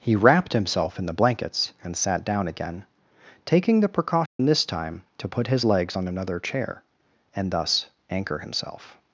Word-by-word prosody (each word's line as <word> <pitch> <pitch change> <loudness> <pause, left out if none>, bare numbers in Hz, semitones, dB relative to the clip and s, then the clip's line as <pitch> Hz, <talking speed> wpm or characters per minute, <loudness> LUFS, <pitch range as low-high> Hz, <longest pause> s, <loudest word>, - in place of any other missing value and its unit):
He 115 - +2
wrapped 130 - +6
himself 90 -7 0
in 95 - -5
the 85 - -5
blankets 120 +6 +1
and 85 -1 -8
sat 90 0 0
down 100 -3 -1
again, 85 +4 -8 0.6
taking 185 +9 +4
the 205 - +3
precaution 165 -7 0
this 155 0 +5
time 80 +2 -7 0.2
to - - -6
put 120 - -3
his 130 -1 +2
legs 95 -5 +2
on 95 -1 -3
another 90 -1 -5
chair - - -5 0.5
and 95 -1 -3
thus 85 -4 +1 0.2
anchor 95 -5 -4
himself. - - -7
100 Hz, 170 wpm, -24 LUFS, 90-130 Hz, 0.6 s, wrapped